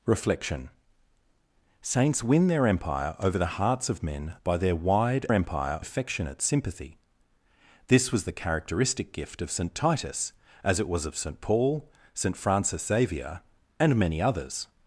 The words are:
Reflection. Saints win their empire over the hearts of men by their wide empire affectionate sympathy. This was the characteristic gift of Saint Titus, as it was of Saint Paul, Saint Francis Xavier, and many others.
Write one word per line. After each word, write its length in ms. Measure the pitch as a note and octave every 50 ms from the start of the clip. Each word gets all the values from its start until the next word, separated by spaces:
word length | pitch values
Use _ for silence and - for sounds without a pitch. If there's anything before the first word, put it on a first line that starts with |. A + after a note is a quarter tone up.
| _
Reflection. 600 | - A2 - - A2 F#2 - - - E2 C#2 B1+ B1+ _ _ _ _ _ _ _ _ _ _ _ _ _ _ _ _ _ _ _ _ _ _ -
Saints 400 | - - B2 B2+ D3+ D3 - A#2
win 240 | A2+ C#3 E3 F3+
their 180 | F3+ E3+ D3+ C3
empire 500 | A2 G2 E2 - E2 C#2 C#2 C#2 D#2 D#2 -
over 180 | F#2+ F#2+ F#2
the 200 | F#2+ F2 F2 -
hearts 300 | - G2 A2+ B2+ B2+ -
of 140 | - G#2+ -
men 320 | - D#2 D2 C#2+ D2 E2 F#2 - _
by 140 | F2+ F2
their 180 | E2+ F#2 F#2 F2
wide 520 | E2 E2 F2+ G2 G#2 A#2 A#2+ B2+ C3+ - -
empire 500 | A2+ G2+ F2 - E2+ C#2+ C#2 C#2+ D2+ D#2+
affectionate 640 | - - - C#3 B2+ - - - F2 C#2+ C2+ -
sympathy. 580 | - - D3 C#3+ - F#2+ F2+ - C#2 C#2 D2+ _ _ _ _ _ _ _ _ _ _ _ _ _ _ _ _ _ _
This 240 | - B2+ C3 B2+ -
was 140 | - G#2 -
the 80 | -
characteristic 800 | - - - F2+ D#2+ D#2+ - - E2 F2+ C3 B2+ - - G2 -
gift 280 | - - C#2+ - - -
of 100 | F2 -
Saint 260 | - - F2+ E2+ -
Titus, 560 | - C#3+ E3 E3 B2 - D2 - - - - _ _ _ _ - - -
as 160 | G2 F#2+ F#2+
it 100 | G#2+ F2+
was 160 | F2 E2+ D2+
of 120 | D#2 -
Saint 240 | - - D#2 C#2+ -
Paul, 500 | - - G#2+ A2+ B2+ C3+ D#3 D3+ - _ _ _ _ _ _
Saint 200 | - - G2 F2
Francis 500 | - - G2+ F#2+ G2+ G2 - - D#2+ -
Xavier, 560 | - G#2 A2+ B2+ G#2 E2+ C#2 B1+ D2 D#2+ F2 _ _ _ _ _ _ _ _
and 160 | D#3 D#3+ C3
many 280 | A2 F#2+ E2 D#2+ D#2+ F#2+
others. 460 | C3 A2+ D#2+ C2 C2+ - - - _ _ _ _